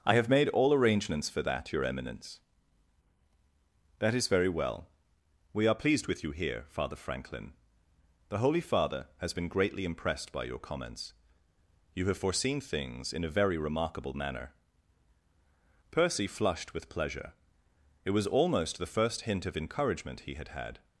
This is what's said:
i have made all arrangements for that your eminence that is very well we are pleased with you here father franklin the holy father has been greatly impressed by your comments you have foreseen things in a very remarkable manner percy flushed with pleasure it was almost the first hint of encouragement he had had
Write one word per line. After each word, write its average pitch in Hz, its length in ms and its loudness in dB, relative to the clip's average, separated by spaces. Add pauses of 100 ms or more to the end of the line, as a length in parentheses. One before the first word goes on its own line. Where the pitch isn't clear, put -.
i 104 100 6
have 117 140 4
made 139 200 6
all 135 240 6
arrangements 104 560 4
for 76 140 -2
that 65 280 -2
your 71 120 0
eminence 64 560 -6 (1600)
that 107 160 2
is 123 120 0
very 92 220 4
well 69 380 -2 (680)
we 107 140 4
are 110 80 6
pleased 147 320 2
with - 160 -2
you 78 80 -2
here 71 380 -4
father - 260 -4
franklin - 580 -8 (760)
the 104 80 -4
holy 147 240 2
father 76 560 0
has 87 160 -4
been 87 160 -4
greatly 95 340 0
impressed 82 480 -4
by 64 140 -4
your 62 140 -8
comments 60 540 -10 (800)
you 92 140 0
have 95 100 2
foreseen 131 440 0
things 65 500 -6
in 85 140 -2
a 80 40 -2
very 92 280 4
remarkable 76 560 -2
manner 67 420 -6 (1400)
percy 175 340 2
flushed - 480 -2
with - 160 -8
pleasure - 440 -4 (720)
it 95 60 0
was 101 140 2
almost 123 540 2
the 90 80 -2
first - 360 -2
hint 98 220 -2
of 87 120 -4
encouragement 80 640 -4
he 69 120 -10
had 69 160 -10
had 58 300 -10 (220)